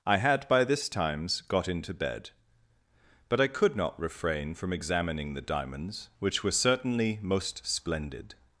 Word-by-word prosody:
I 100 -1 +6
had 140 +5 +3
by 130 -1 +7
this 140 +2 +1
times 80 - -1
got 95 -2 0
into 85 -3 -4
bed, - - -5 1.0
but 120 - +2
I 135 - +7
could 200 +9 +3
not - - -2
refrain 80 -2 -3
from 90 +1 -4
examining 85 -4 -2
the 70 - -7
diamonds, 75 +8 -6
which 100 +1 0
were 100 - +1
certainly 120 -3 +3
most 95 0 -2
splendid. 75 -4 -3
95 Hz, 155 wpm, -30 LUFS, 80-120 Hz, 1.0 s, by